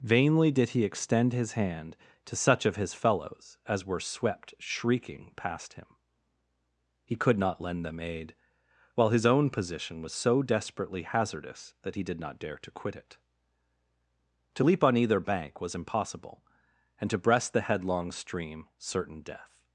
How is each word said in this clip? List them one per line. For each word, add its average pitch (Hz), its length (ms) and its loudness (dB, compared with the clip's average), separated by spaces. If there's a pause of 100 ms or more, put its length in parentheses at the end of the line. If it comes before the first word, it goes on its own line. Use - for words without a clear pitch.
Vainly 143 500 6
did 127 180 4
he 120 140 2
extend 117 480 2
his 120 220 -2
hand 85 420 -4 (300)
to - 100 -8
such - 300 4
of 104 100 4
his 101 180 -2
fellows - 720 -2
as 98 180 -2
were 92 140 -4
swept - 580 -4
shrieking - 760 -4
past - 380 -8
him. - 120 -16 (1200)
He 117 100 -4
could 113 220 2
not 95 240 0
lend 87 240 -4
them 82 140 -8
aid, 82 340 -8 (600)
while 113 140 4
his 113 180 4
own 139 240 6
position 85 500 -6
was 80 120 -8
so 127 280 2
desperately 104 600 -2
hazardous 76 800 -6
that 95 120 -6
he 101 80 -4
did 85 160 -6
not 73 200 -10
dare 73 180 -10
to - 140 -18
quit - 240 -8
it. - 220 -20 (1400)
To - 80 2
leap 175 220 6
on 127 140 6
either 110 220 4
bank 85 420 -4
was 87 160 -6
impossible, - 680 -6 (580)
and 104 80 -4
to 110 80 0
breast 117 380 2
the 110 80 2
headlong 90 500 -2
stream 80 560 -10 (100)
certain 80 440 -6
death. - 400 -18 (120)